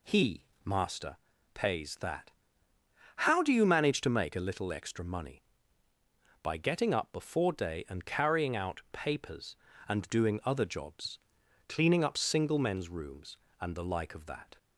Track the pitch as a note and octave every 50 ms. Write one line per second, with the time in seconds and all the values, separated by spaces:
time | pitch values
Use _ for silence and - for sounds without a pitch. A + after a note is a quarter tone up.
0 | _ - - G#3 E3 A2 D#2+ - _ _ _ _ _ G2 F#2+ F#2+ F#2 - - -
1 | - D2+ - _ _ _ _ _ _ _ _ - - G2+ F#2 E2 D2+ - - -
2 | - F2+ D2+ - - - _ _ _ _ _ _ _ _ _ _ _ _ _ _
3 | - - - - - - D#4+ F4+ E4 D4 C4 A#3 G#3+ F#3+ F3 D#3+ D3+ C#3+ C3+ -
4 | - C3 A#2+ A2+ F2 D2+ - F2+ F2+ F#2+ F#2+ - G2 F2+ D#2+ D2 - - - -
5 | F2 F2 F2+ F2+ D#2 C2+ C2+ - _ _ _ _ _ _ _ _ _ _ _ _
6 | _ _ _ _ _ _ _ _ - D#2+ D#2+ D#2+ - - D#3+ - A#3+ A3+ C#3 A2+
7 | - _ - F2 - - - E3 F3 F3+ D#3+ - G2+ E2 D#2+ E2+ - - F#2 F2+
8 | - - - - D3 D3+ D#3+ D#3+ D3+ C3 B2 G#2 F#2+ F2+ - - - _ - -
9 | - D3+ D3+ D3 - - D#2+ - - - - _ _ - - - - - G#2 G#2
10 | F2+ - - A2+ A2+ G#2+ G#2 G#2+ - B2 C#3 C3+ A2+ F2 - F2 C#2+ D#2 - -
11 | - - - _ _ _ _ _ _ _ _ _ _ - - - D#3+ E3+ F3 F3
12 | D#3 C#3+ - - - - - D#3 D#3 D3 D#3 D3 C3 A2 G2 F#2+ F2 E2 F2 E2+
13 | D2+ C#2 C2+ C#2+ D#2+ - - _ _ _ _ _ F2+ F2+ E2 E2+ F2 F2+ F2+ E2+
14 | E2 - - E2 D2+ - C2+ - - _ - _ _ _ _